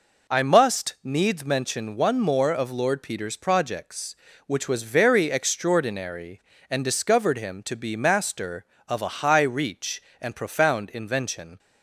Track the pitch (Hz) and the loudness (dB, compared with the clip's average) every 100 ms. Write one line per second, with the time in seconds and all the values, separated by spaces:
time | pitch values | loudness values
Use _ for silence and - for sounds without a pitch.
0 | _ _ _ 131 135 196 262 - - - | _ _ _ 0 8 8 8 2 -6 -10
1 | 135 143 202 175 139 135 127 123 110 107 | -4 0 0 -2 -2 -2 -2 -6 -8 0
2 | 175 254 190 135 139 165 123 123 127 139 | 0 2 2 2 2 0 -4 -2 -2 -2
3 | - 110 107 - - 185 147 87 - - | -4 -6 -6 -6 0 0 0 -6 -8 -12
4 | - - _ - - 139 - 120 113 139 | -12 -14 _ -20 -4 -4 0 -4 2 4
5 | 233 233 156 135 - - 175 175 131 98 | 6 4 2 -2 -2 -2 2 2 0 -6
6 | 92 87 85 92 _ _ _ 131 131 - | -8 -10 -12 -16 _ _ _ -4 -2 -2
7 | - 233 208 120 101 92 - 117 117 107 | 2 2 4 -2 -6 -10 -10 -8 -6 0
8 | 147 202 190 - 92 87 _ _ - 120 | 2 2 -2 -6 -8 -8 _ _ -6 -4
9 | 98 - 143 156 143 123 135 90 - - | -4 -2 4 4 4 0 -4 -6 -10 -10
10 | _ _ 120 - 107 - 156 117 101 117 | _ _ -12 -8 -8 2 2 2 -4 -10
11 | 107 131 120 - 85 87 _ _ | -4 -4 -4 -10 -14 -20 _ _